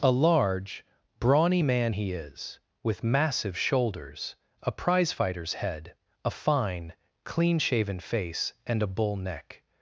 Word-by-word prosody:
A 135 Hz, -, +8 dB
large, 125 Hz, -, +3 dB, 0.4 s
brawny 160 Hz, +8 st, +5 dB
man 125 Hz, -6 st, +2 dB
he 100 Hz, -3 st, -2 dB
is, 75 Hz, -5 st, -8 dB, 0.2 s
with 110 Hz, -4 st, -1 dB
massive 120 Hz, -, +1 dB
shoulders, 90 Hz, -, -1 dB, 0.3 s
a -, -, -1 dB
prizefighter's 150 Hz, -, +1 dB
head, 85 Hz, -3 st, -6 dB, 0.3 s
a -, -, +1 dB
fine, 95 Hz, -, -1 dB, 0.3 s
clean 170 Hz, 0 st, +2 dB
shaven 110 Hz, -, +1 dB
face 85 Hz, -1 st, -2 dB
and 110 Hz, -3 st, 0 dB
a -, -, 0 dB
bull 105 Hz, +2 st, -1 dB
neck. 95 Hz, -2 st, -8 dB
105 Hz, 130 wpm, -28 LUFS, 90-135 Hz, 0.4 s, A